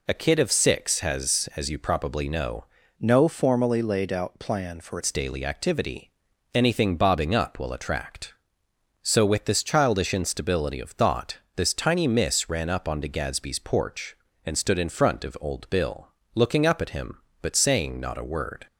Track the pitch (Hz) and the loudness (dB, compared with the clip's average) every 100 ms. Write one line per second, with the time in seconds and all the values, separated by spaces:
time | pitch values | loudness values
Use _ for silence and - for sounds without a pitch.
0 | - - - 156 120 - 143 90 - - | -4 0 2 4 2 4 4 2 0 -2
1 | 82 67 65 - - - 71 73 - 82 | 0 -2 0 -2 -2 -6 -6 -4 -2 0
2 | 73 73 71 80 64 55 - _ _ _ | 0 -2 -2 -2 -4 -6 -12 _ _ _
3 | 113 123 160 - 135 123 123 117 117 95 | 4 6 6 2 2 2 2 0 0 0
4 | 95 92 90 _ - 104 90 85 - 90 | 0 -2 -4 _ -4 -4 -4 -10 -10 -6
5 | - - 67 65 67 - 175 151 71 62 | -4 -2 -4 -4 -6 -2 -2 0 -4 -8
6 | - _ _ _ _ 123 123 113 104 87 | -14 _ _ _ _ 2 2 4 2 4
7 | 98 87 76 110 78 - 64 62 - 73 | 4 4 2 0 0 -4 -8 -6 -4 -4
8 | - - - _ _ _ _ _ _ _ | -4 -14 -16 _ _ _ _ _ _ _
9 | - 120 104 104 - 104 - 156 135 98 | 0 4 4 2 0 -2 2 2 4 2
10 | 87 98 85 - 82 107 73 67 - - | 0 -2 -2 -2 0 0 0 -6 -10 0
11 | 110 62 - - _ - 90 - 156 175 | 0 0 -6 -16 _ -2 -2 0 0 2
12 | 156 117 76 - - 82 82 92 - 76 | 2 2 2 0 -2 -4 -2 -2 -2 -4
13 | 73 76 69 67 71 64 - 120 55 - | -4 -4 -4 -4 -6 -8 -2 -2 -2 -8
14 | - - _ _ - 76 - 90 82 - | -14 -16 _ _ -6 -2 0 2 0 2
15 | 131 58 71 - 76 65 - 95 69 50 | 2 2 -8 -6 -6 -6 -2 0 0 -4
16 | - _ _ - 120 151 156 160 - 71 | -16 _ _ 0 2 4 2 0 -4 -6
17 | 64 - _ _ 82 - - 127 69 64 | -8 -12 _ _ -2 0 2 2 0 -6
18 | 64 58 62 80 62 - - | -6 -8 -4 -4 -4 -10 -18